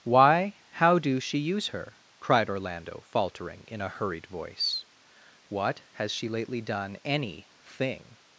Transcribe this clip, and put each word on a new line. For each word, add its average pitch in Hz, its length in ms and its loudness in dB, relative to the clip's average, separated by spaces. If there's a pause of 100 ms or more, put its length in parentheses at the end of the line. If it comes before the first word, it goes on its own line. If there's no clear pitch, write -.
'Why, 147 520 6 (160)
how 175 260 6
do 143 220 2
she - 180 -4
use 170 300 -2
her?' - 300 -10 (220)
cried 113 300 4
Orlando 87 540 -8
faltering 92 640 -4
in 107 140 -8
a 95 80 -4
hurried 87 380 -6
voice: - 580 -8 (640)
'What! 104 320 -2 (140)
has 107 140 -4
she - 200 -6
lately 113 320 -6
done 101 420 -6
any 143 440 -6 (140)
thing?' - 540 -8 (220)